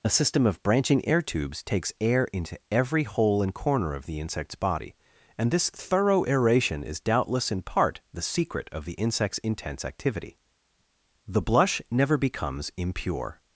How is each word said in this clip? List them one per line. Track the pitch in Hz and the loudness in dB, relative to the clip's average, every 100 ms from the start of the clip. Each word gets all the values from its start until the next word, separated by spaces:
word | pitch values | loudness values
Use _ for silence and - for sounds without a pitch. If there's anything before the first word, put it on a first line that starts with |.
A | - | 2
system | - 151 147 117 | 2 2 4 2
of | 90 | 2
branching | 101 120 - 139 - | 2 2 4 2 4
air | 170 | 0
tubes | - 80 71 71 | 0 -4 -4 -6
takes | - 95 - - | -4 -2 -2 -2
air | 110 127 123 | 0 2 0
into | 95 82 - _ | -4 -6 -10 _
every | 117 127 156 | 0 2 0
hole | 139 - 107 101 | -2 2 2 4
and | 95 | 0
corner | - 147 139 82 | 0 0 0 0
of | 71 67 | -4 -6
the | 78 | -6
insect's | 80 85 73 | -4 -6 -8
body, | - 98 78 - _ _ _ _ - | -4 -2 -2 -6 _ _ _ _ -2
and | 117 | 0
this | 175 - | 2 -2
thorough | - - 185 202 190 | -6 0 2 4 2
aeration | - 135 117 123 - 73 | 2 2 4 4 2 -4
is | 73 78 | -6 -4
doubtless | - 117 104 127 - | 0 2 2 -2 -2
in | 95 | -4
part | - 208 113 - _ | -2 0 0 0 _
the | 85 | -8
secret | - - 165 69 - | -4 -2 -2 -4 -6
of | 78 | -8
the | 78 | -8
insect's | - 113 - 104 - | -4 -2 0 -2 -2
intense | 110 107 - 69 | -4 -4 -6 -8
activity. | - - 139 110 - _ _ _ _ _ _ _ _ _ - | -10 -4 -4 -4 -10 _ _ _ _ _ _ _ _ _ -2
The | 98 | -2
blush | 90 117 190 - - | 4 4 4 0 -2
never | 123 139 147 | 0 2 2
becomes | 135 - 76 67 73 - | 0 -2 -4 -4 -8 -4
impure. | 90 - 95 73 57 - _ | -4 -2 -4 -4 -6 -10 _